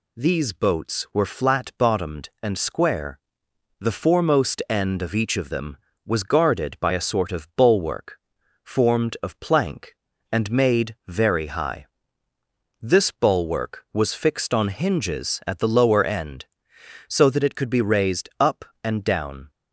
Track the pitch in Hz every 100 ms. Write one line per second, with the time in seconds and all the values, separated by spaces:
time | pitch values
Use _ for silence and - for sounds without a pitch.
0 | _ - 139 175 131 92 104 82 69 -
1 | - 104 98 - 131 131 117 _ 120 107
2 | 82 76 - _ 107 95 - - 170 92
3 | 73 67 _ _ _ _ _ _ 104 -
4 | 160 175 170 143 127 - - 110 95 95
5 | 87 104 110 101 71 73 73 73 _ _
6 | - 113 95 151 165 95 73 - 87 90
7 | - 101 87 87 78 - 123 107 80 55
8 | - - _ _ _ _ - - 117 117
9 | 117 - 95 - - 156 92 67 - _
10 | _ _ _ 113 104 123 135 120 113 110
11 | - 87 110 85 76 80 71 52 - _
12 | _ _ _ _ _ _ _ _ 117 185
13 | - _ 110 92 82 78 64 - _ 107
14 | 107 - 156 - - 113 101 98 185 185
15 | 104 71 - - - 92 113 113 120 104
16 | 78 98 76 67 - _ _ _ - -
17 | _ - 139 131 139 - 127 123 104 104
18 | 98 90 - _ 139 - - _ 113 107
19 | 98 90 73 69 69 _ _